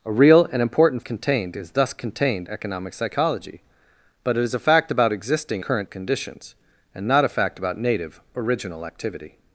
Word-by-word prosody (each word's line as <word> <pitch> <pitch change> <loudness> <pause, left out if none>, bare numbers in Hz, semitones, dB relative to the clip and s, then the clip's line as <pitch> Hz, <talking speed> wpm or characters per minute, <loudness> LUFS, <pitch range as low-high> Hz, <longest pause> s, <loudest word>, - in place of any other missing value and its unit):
A 110 - -6
real 155 +9 +8
and 125 -3 -1
important 125 +1 +3
contained 115 -4 -3
is 90 -5 -10
thus 135 0 +1
contained 115 -6 -3
economic 95 -4 -7
psychology, - - -3 0.6
but 125 -2 0
it 120 - +1
is 120 +1 -2
a - - 0
fact 160 +4 +4
about 120 -6 +3
existing 110 - -3
current 100 +1 -3
conditions 95 -1 -6 0.4
and 95 +2 -7
not 140 +3 +5
a - - +2
fact - - -2
about 90 0 -4
native, 110 -9 -3
original 105 -9 -4
activity. 80 - -9
120 Hz, 170 wpm, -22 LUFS, 95-135 Hz, 0.6 s, real